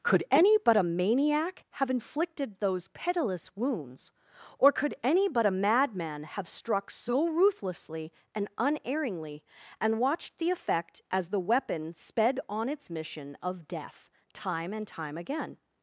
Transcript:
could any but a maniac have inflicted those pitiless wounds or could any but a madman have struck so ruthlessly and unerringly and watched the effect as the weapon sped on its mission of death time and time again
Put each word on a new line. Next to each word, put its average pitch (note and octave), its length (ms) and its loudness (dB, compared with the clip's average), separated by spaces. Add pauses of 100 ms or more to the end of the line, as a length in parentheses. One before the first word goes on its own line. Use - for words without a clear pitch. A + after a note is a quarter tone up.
could - 280 4
any G4+ 320 6
but A3+ 140 6
a F#3+ 60 4
maniac C4+ 880 2
have B3+ 200 -2
inflicted C4 720 -4
those F#3+ 280 0
pitiless C4+ 680 -4
wounds F3+ 560 -4 (440)
or C#4 140 8
could C#4 320 -2
any F4 240 4
but A#3 180 2
a G3 60 6
madman F#3+ 720 0
have F3 240 -8
struck - 420 -4
so C4+ 380 0
ruthlessly G3 880 0 (200)
and G3+ 140 -2 (100)
unerringly A3+ 840 -2 (380)
and A3 180 2
watched C4+ 380 -2
the E4 140 0
effect F3 500 -2 (100)
as F#3 180 0
the G3 100 0
weapon F3 540 -2
sped A#3+ 460 0 (100)
on A3 200 -2
its D4 200 -8
mission D3+ 540 -8
of F3+ 240 -6
death - 420 -10 (240)
time F3 400 -6
and G#3+ 140 -6
time D3+ 300 -8
again F3 400 -6 (260)